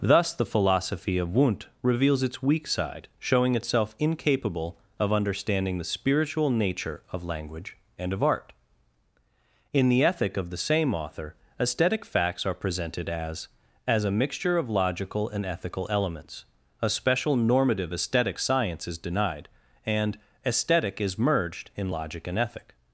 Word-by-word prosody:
Thus 170 0 +6
the 120 - -1
philosophy 95 -2 +1
of 85 -1 -2
Wundt 125 -1 +3 0.2
reveals 130 +2 +4
its 130 0 -2
weak 150 +3 +2
side, - - -3
showing 125 -1 +3
itself 115 -2 0
incapable 135 - 0 0.2
of 105 0 +1
understanding 100 -2 0
the 85 - -5
spiritual 150 - +1
nature 105 -7 -1
of 90 -1 -6
language 80 -1 -8 0.2
and 90 0 -3
of 95 - -2
art. - - +1 1.2
In 130 -3 +5
the 125 +2 +5
Ethic 170 - +2
of 90 -3 -3
the 90 - -7
same 155 - +2
author, 75 -1 -7 0.2
aesthetic 165 - +2
facts 90 +1 0
are 95 - 0
presented 85 -3 -4
as 80 -1 -5 0.4
as 110 -2 +3
a 100 - +1
mixture 140 - +1
of 165 -8 -1
logical 100 +1 0
and 100 -1 -4
ethical 90 0 -5
elements, 100 -7 -3 0.4
a - - +2
special 130 +3 +2
normative 115 -7 +3
aesthetic 95 +3 +1
science 110 -12 0
is 85 -1 -5
denied, 85 -3 -2 0.4
and 105 -1 0 0.3
Aesthetic 125 - +2
is 95 -2 -1
merged - - 0
in 100 -2 -3
Logic 80 -1 -6
and 90 +3 -4
Ethic. 120 - -3
105 Hz, 150 wpm, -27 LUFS, 90-125 Hz, 1.2 s, Thus